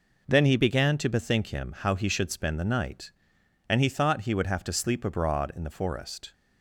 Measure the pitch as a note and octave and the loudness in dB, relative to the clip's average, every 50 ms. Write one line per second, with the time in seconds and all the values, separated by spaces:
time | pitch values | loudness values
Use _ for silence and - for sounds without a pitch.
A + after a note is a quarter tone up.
0 | _ _ _ _ _ - B2+ C#3+ D3 C#3 C3+ A2+ B2+ A#2 B2+ C3 C3+ C#3+ D3+ D3 | _ _ _ _ _ 4 6 6 6 6 6 6 4 4 4 2 2 2 2 0
1 | - B2+ A2 A#2 - - A#2+ A2 G2+ - - C#2 C2 B1 B1+ - - G2+ F#2+ F#2 | 0 0 0 0 0 2 0 0 0 -2 -6 -6 -6 -8 -10 -2 0 0 0 0
2 | G2 G2 - - G2 E2+ - - - D#2+ D#2 D#2 F2 G#2 B2 B2 E2+ B1+ B1+ - | 0 -2 0 0 -2 -4 -4 -4 -4 -4 -2 -2 -2 -2 0 -2 -2 -4 -8 -14
3 | - - _ _ _ _ _ _ _ _ _ _ _ - A2+ B2 C#3 C3 - - | -16 -20 _ _ _ _ _ _ _ _ _ _ _ 0 2 2 2 2 2 0
4 | C#3+ D3+ D#3 - G2+ A#2+ A2 F#2+ F#2 G2 G2 F2 - - F2+ - - A#2+ A#2+ A#2+ | 0 0 0 -2 -2 -2 0 0 0 0 -2 -4 -4 -4 -6 -4 -2 -2 -2 -2
5 | - G#2 E2 F#2 E2 D#2 D2+ D2 C#2+ C#2+ - - E2 D2 - - F#2+ F2+ C#2+ - | -4 -4 -2 0 0 0 0 0 -2 -4 -6 -8 -10 -10 -6 -4 -4 -4 -4 -6
6 | - - - - - - _ _ _ _ _ _ | -10 -12 -14 -14 -16 -18 _ _ _ _ _ _